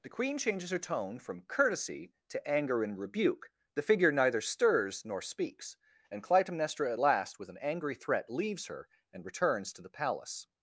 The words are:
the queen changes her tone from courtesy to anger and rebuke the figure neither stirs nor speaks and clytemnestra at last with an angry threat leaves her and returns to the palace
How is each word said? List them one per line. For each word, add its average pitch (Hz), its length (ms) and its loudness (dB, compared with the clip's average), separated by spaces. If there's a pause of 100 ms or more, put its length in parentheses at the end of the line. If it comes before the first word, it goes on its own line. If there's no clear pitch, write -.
the 233 60 -14
queen 269 300 -2
changes 190 320 -2
her 180 80 0
tone 120 400 -4
from 90 260 -10
courtesy 180 640 0 (180)
to - 180 -6
anger 143 340 2
and 104 160 -2
rebuke 101 540 0 (240)
the 143 80 -2
figure 180 280 6
neither 131 300 4
stirs 131 640 2
nor 101 160 -4
speaks - 560 -6 (320)
and - 140 -8
clytemnestra 160 680 2
at 113 80 -2
last 131 400 2
with 92 120 -10
an 90 80 -14
angry 147 380 -4
threat - 340 -2
leaves 185 380 -4
her 76 200 -10 (240)
and 90 140 -14
returns 104 480 -2
to - 80 -18
the 85 80 -16
palace - 580 -4 (160)